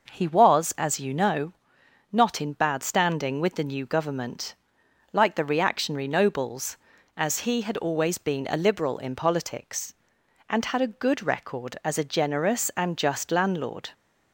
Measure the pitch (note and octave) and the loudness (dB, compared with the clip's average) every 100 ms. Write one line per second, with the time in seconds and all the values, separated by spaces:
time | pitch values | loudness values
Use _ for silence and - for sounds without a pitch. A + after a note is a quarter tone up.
0 | - - F3 E3+ A3+ D3+ E3 - D#3 - | -20 -4 2 8 8 8 2 -2 -2 -2
1 | C3+ C#3 G3+ D3+ D#3 _ _ _ _ _ | -4 0 0 0 -4 _ _ _ _ _
2 | _ G#3 A3+ - D3 D3 D#3 C#3 - G3 | _ 2 2 2 -6 0 0 0 0 2
3 | F3 D#3+ C#3 C#3 F3 F3+ D3 C3+ C3 D#3+ | 2 2 -2 0 -2 -2 -4 -4 0 0
4 | D3+ C3+ A#2+ - - - _ _ _ _ | 0 -6 -6 -8 -12 -12 _ _ _ _
5 | _ G3 G#3 - D3 D3 F#3 - - C#3+ | _ 2 2 2 0 0 0 -2 -4 -4
6 | C#3 D#3 G3+ E3+ B2 B2 - - _ _ | 0 4 4 2 -6 -6 -10 -10 _ _
7 | _ - D#3 - A#3 A#3+ G#3 G#3+ E3 D#3+ | _ -4 -2 -2 -2 -2 -2 -4 -2 0
8 | D#3+ F3+ - C#3 C#3 D3 F#3+ F#3+ D3 B2 | 0 0 -2 -2 -2 2 2 2 -2 -2
9 | C3 B2+ E3 E3+ - - - - - _ | -6 0 0 0 -4 -12 -10 -10 -10 _
10 | _ _ _ _ _ A3 - B3+ B3+ - | _ _ _ _ _ -2 -2 -2 -2 -2
11 | B3+ C#4+ D#3+ B2+ - C3 B2+ - D#3 D3+ | -2 0 0 -2 -4 -10 -10 -6 -4 -2
12 | C#3+ - D3 C#3+ F3 A#3+ - - F3+ E3 | -2 0 0 2 0 0 -2 -2 -2 0
13 | D3 C#3 - E3+ F#3+ F3+ B2 - - - | 0 -2 -2 0 2 0 -4 -8 -14 -18
14 | _ _ _ | _ _ _